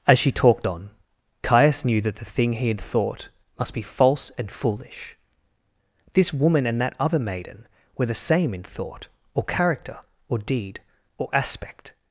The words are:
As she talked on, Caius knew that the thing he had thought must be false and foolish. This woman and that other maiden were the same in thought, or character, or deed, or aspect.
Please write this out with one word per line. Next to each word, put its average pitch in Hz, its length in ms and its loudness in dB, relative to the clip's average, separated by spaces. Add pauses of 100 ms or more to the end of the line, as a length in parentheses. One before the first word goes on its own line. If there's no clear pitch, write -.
As 135 120 8
she 139 120 2
talked - 360 4
on, 92 240 -6 (520)
Caius 131 420 4
knew 110 180 2
that 107 140 -2
the 104 100 -14
thing 120 280 0
he 120 140 -2
had 107 120 -2
thought - 500 -2 (280)
must - 160 -4
be 117 80 -6
false 135 560 2
and 107 120 -6
foolish. - 680 -6 (960)
This 185 200 4
woman 143 320 2
and 117 160 0
that 127 160 -2
other 156 220 0
maiden 92 480 -8 (300)
were 127 80 0
the 113 80 -2
same 156 400 2
in 90 100 -8
thought, - 440 -10 (260)
or - 100 -2
character, - 540 -2 (300)
or 120 100 0
deed, 104 420 -4 (380)
or - 160 -6
aspect. - 600 -4 (180)